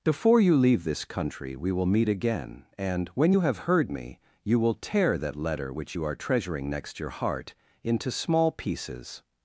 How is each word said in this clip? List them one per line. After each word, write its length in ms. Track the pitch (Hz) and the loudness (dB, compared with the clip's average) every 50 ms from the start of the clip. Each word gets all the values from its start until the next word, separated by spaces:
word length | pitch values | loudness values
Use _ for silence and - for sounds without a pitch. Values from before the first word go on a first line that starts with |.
| _ | _
Before 380 | 160 147 - - 226 233 233 | 0 -2 2 4 6 6 8
you 140 | 208 180 165 | 8 6 6
leave 280 | 135 127 127 127 92 85 | 6 6 6 6 4 2
this 220 | 80 73 - - | -2 -4 -4 -6
country 500 | _ - - 80 73 - - 69 67 67 | _ -4 -2 -2 -2 -4 -6 -10 -10 -8
we 160 | 65 78 92 | -4 -2 -2
will 140 | 92 90 92 | 0 2 2
meet 240 | 90 101 110 113 107 | 4 4 4 4 2
again, 560 | 104 92 113 117 113 85 64 57 58 64 - _ _ | 0 0 0 -2 -2 -2 -6 -8 -12 -16 -18 _ _
and, 340 | - 98 95 92 92 90 - | -6 -4 -2 -2 -2 -4 -4
when 240 | - 123 147 175 | 0 2 4 4
you 100 | 196 196 | 4 4
have 260 | 180 151 113 - - | 2 0 -2 -2 -2
heard 240 | - 180 175 135 90 | 0 2 2 2 0
me, 300 | 71 - 120 64 - _ _ _ _ _ _ | -4 -8 -8 -12 -14 _ _ _ _ _ _
you 160 | 101 117 120 | 0 2 4
will 140 | 113 117 110 | 4 2 0
tear 440 | _ - - - 208 190 143 95 76 | _ -8 -2 0 2 2 2 0 0
that 160 | 73 73 69 | -2 -6 -4
letter 380 | 71 78 80 80 69 69 67 | -4 -4 -2 -2 -4 -4 -6
which 240 | 65 78 76 - - | -6 -8 -8 -6 -6
you 100 | 87 80 | -4 -4
are 100 | 76 71 | -4 -4
treasuring 540 | - - - 131 123 - 90 80 69 69 71 | -6 -2 -2 -2 0 0 -2 -6 -4 -4 -4
next 320 | 71 73 - - - - | -4 -4 -6 -10 -10 -8
your 80 | 80 69 | -8 -8
heart 460 | - - 127 104 76 65 - - - _ _ _ _ _ | -6 -4 -4 -4 -4 -4 -8 -14 -20 _ _ _ _ _
into 280 | - 117 117 113 - 135 | -4 -2 -2 -2 -2 -6
small 420 | - - - - 160 165 165 160 | -6 -6 -2 0 2 2 2 0
pieces." 680 | - - - 101 82 - - - 64 62 60 - - - _ _ _ _ | 0 -2 -4 -4 -4 -4 -6 -10 -12 -12 -12 -16 -18 -20 _ _ _ _